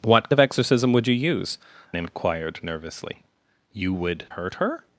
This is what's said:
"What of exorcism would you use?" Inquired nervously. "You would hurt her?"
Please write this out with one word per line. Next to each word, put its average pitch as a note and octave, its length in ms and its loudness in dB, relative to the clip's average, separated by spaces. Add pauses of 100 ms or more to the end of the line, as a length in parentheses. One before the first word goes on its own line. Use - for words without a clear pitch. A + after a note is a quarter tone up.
"What A2 280 6
of C#3+ 80 6
exorcism B2+ 540 4
would A#2+ 140 4
you B2 80 2
use?" B2+ 440 -4 (380)
Inquired E2 680 -4
nervously. E2 600 -10 (500)
"You F#2+ 220 -2
would F2 340 -4
hurt F2+ 280 -8
her?" C#4+ 280 -2 (140)